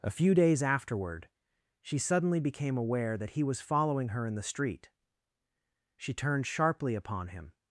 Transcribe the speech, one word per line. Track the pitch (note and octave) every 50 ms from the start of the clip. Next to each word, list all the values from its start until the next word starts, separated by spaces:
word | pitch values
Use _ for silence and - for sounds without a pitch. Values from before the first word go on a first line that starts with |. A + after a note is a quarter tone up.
| -
A | -
few | - - E3 F#3+ F#3+
days | F3 F3 E3 D#3+ B2+ C#3+
afterward | C3+ C#3 C3+ - - A#2+ G2+ F#2+ F2 E2 E2 - - _ _ _ _ _ _ _ _ _ _
she | _ - D3+ C3+
suddenly | - - F3+ F3+ F3 F3 F3 E3
became | C#3+ C#3+ - - C#3+ C#3 C3
aware | B2 A#2 A2+ B2 B2 A#2 A2+ A2
that | G2+ G#2+ G2+
he | - D3+ D3
was | C3+ B2+ -
following | - - D#3 D3 D#3 D#3 C#3+ C3+ B2+ A#2
her | G2+ A#2+ A#2
in | A2+ G#2+
the | G#2 G2
street. | - - - C#3+ B2 E2+ - - - _ _ _ _ _ _ _ _ _ _ _ _ _ _ _ _ _ _ _ _ _
She | _ - - B2+
turned | - - D3 C#3+ C#3 B2+
sharply | - - - D#3+ D#3+ D#3 _ D3 B2+ A2+
upon | G#2 - - A2 F#2 F2+ F2+
him. | G2 F2+ D#2 D#2 _ _ _ _